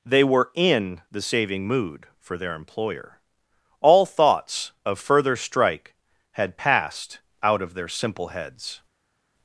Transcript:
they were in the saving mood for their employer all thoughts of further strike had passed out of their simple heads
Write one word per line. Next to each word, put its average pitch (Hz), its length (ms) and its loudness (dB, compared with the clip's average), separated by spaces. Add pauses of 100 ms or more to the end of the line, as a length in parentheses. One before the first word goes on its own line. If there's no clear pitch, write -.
they 135 180 4
were 131 320 4
in 110 460 0 (100)
the 104 100 -8
saving 98 460 -4
mood 104 400 -4 (120)
for - 180 -10
their 87 180 -8
employer 80 640 -10 (640)
all 180 240 8
thoughts - 680 0 (140)
of 101 140 -4
further 139 360 2
strike - 600 -2 (360)
had 95 280 -6
passed 110 640 -2 (240)
out 104 200 0
of 85 120 -10
their 87 140 -8
simple 92 400 -6
heads 76 520 -12 (640)